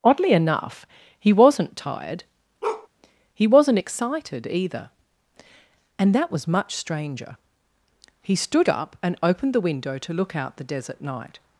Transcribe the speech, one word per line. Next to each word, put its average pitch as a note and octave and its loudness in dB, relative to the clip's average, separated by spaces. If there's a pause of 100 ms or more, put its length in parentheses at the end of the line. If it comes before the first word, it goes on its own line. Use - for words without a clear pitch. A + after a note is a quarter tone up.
Oddly D#4 4
enough, E3 0 (340)
he G#3 4
wasn't G#3+ 6
tired. - -10 (1120)
He G#3+ 0
wasn't C4 6
excited, A#3+ -6
either. E3+ -6 (1080)
And G3 4
that C#4+ 0
was - -6
much F#3 -2
stranger. C#3+ -10 (840)
He G3 0
stood D#4+ 2
up - -4
and F3+ -2
opened F#3 0
the A#3+ 2
window C#3 -4
to E3 -10
look D3 -4
out C3 -6
the C#3 -14
desert C3+ -10
night. C3 -10 (200)